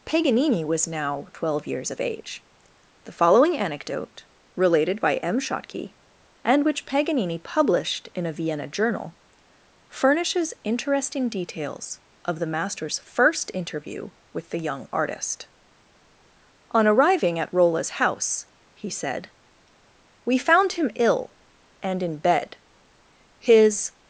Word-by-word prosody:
Paganini 275 - +2
was 160 +1 +1
now 145 -3 -4
twelve 150 -2 -3
years - - -4
of - - -7
age. 450 -3 -6 0.6
The - - -14
following 245 - +6
anecdote, 165 - -6 0.3
related 180 +1 +3
by - - +2
M. 245 - -1
Schottky, 270 - -6 0.5
and 285 +5 +4
which 305 - 0
Paganini 275 - 0
published 305 - 0
in 180 -2 -4
a 165 - -4
Vienna 160 -2 -4
journal, 215 +10 -2 0.7
furnishes 330 +4 +1
interesting 270 +3 -1
details 175 -8 -7 0.3
of 175 -2 -3
the 170 - -3
master's 160 -1 -3
first 300 +7 +2
interview 170 -5 -8 0.2
with - - -8
the - - -5
young - - -6
artist: - - -3 1.2
"On 225 -2 +4
arriving 260 - +4
at 165 - -4
Rolla's 175 -2 +2
house, - - +1 0.3
he - - -10
said, - - -5 1.0
we 250 +2 +3
found 345 +8 +5
him 315 -9 -1
ill, 380 - +1 0.5
and 185 -1 -3
in 160 -3 -5
bed. 175 +3 +1 0.8
His 215 -3 +6
215 Hz, 120 wpm, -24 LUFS, -, 1.2 s, following